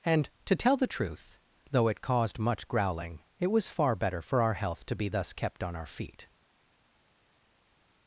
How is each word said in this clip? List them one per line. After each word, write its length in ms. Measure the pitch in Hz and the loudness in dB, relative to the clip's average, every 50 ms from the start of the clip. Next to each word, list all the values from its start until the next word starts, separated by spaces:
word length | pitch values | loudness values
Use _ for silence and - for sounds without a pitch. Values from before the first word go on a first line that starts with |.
| - | 2
And, 260 | 170 160 156 143 - _ _ _ | 4 2 2 2 0 _ _ _
to 100 | - 190 | 0 0
tell 220 | - - 247 277 | 2 4 2 4
the 100 | 254 269 | 4 0
truth, 520 | - - - 101 85 80 - - - - _ _ _ _ _ _ - | -2 0 -4 -4 -4 -4 -10 -14 -20 -20 _ _ _ _ _ _ 0
though 160 | 139 127 117 | 2 4 4
it 140 | 113 104 - | 4 0 -2
caused 380 | - - 127 120 117 110 - - | -2 0 2 2 2 0 -2 0
much 280 | 107 117 113 - - | 0 0 0 -2 -4
growling, 540 | _ - 113 101 95 87 82 85 85 85 78 _ _ _ _ | _ 0 0 0 0 -2 -4 -6 -8 -12 -14 _ _ _ _
it 80 | 175 | -2
was 220 | 185 214 226 202 - | 2 2 2 0 0
far 260 | - - 151 131 113 | 0 0 2 2 2
better 260 | 92 110 95 85 85 | 2 0 -2 -2 -2
for 200 | - - 135 127 | -4 0 2 2
our 120 | 117 113 104 | 2 2 2
health 320 | - 110 90 82 - - | 0 -2 -4 -4 -4 -6
to 80 | - - | -8 -4
be 140 | 92 107 101 | -2 -2 -2
thus 240 | 92 101 90 - - | -2 -2 -2 -2 -4
kept 300 | - - 95 _ - - | -4 -6 -6 _ -6 -6
on 120 | 87 85 | -6 -6
our 100 | 82 80 | -8 -10
feet. 420 | - - - - - - - - _ _ _ _ _ _ _ _ _ _ _ _ _ _ _ _ _ _ _ _ _ _ _ _ _ _ _ _ _ _ _ _ _ _ _ _ | -10 -8 -10 -10 -10 -10 -20 -20 _ _ _ _ _ _ _ _ _ _ _ _ _ _ _ _ _ _ _ _ _ _ _ _ _ _ _ _ _ _ _ _ _ _ _ _